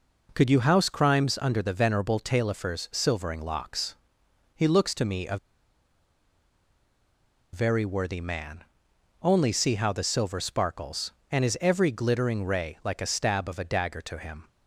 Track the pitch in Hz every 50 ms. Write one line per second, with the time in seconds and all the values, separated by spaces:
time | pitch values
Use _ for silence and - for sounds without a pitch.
0 | _ _ _ _ _ - - - 143 127 135 131 113 143 175 196 185 - - -
1 | 147 143 139 139 139 131 - - - 127 120 110 95 101 92 98 120 113 104 101
2 | 98 110 110 110 - - 131 123 117 104 95 - - 95 85 80 - - - -
3 | - 151 123 95 90 85 80 80 78 80 78 73 65 - - - - - - _
4 | _ _ _ _ _ _ _ _ _ _ _ - 160 156 160 196 185 - - -
5 | 127 104 95 90 90 - 98 98 _ _ _ _ _ _ _ _ _ _ _ _
6 | _ _ _ _ _ _ _ _ _ _ _ _ _ _ _ _ _ _ _ _
7 | _ _ _ _ _ _ _ _ _ _ - - 117 113 117 113 110 98 95 95
8 | 92 87 95 87 85 87 87 80 76 76 78 87 - _ _ _ _ _ _ _
9 | _ _ _ _ - 170 190 185 151 117 98 - - 139 117 98 113 107 98 -
10 | 95 - - 131 110 92 98 90 - - _ - 98 87 - - 78 69 76 -
11 | - - _ _ _ _ - 135 127 120 101 - 175 180 180 185 190 156 117 -
12 | 117 120 120 117 127 120 113 104 95 92 98 92 82 78 76 - _ 104 92 -
13 | 95 - - - - 113 101 98 95 98 90 92 90 85 - 95 90 87 - 85
14 | - - 85 80 - 82 78 78 80 _ _ _ _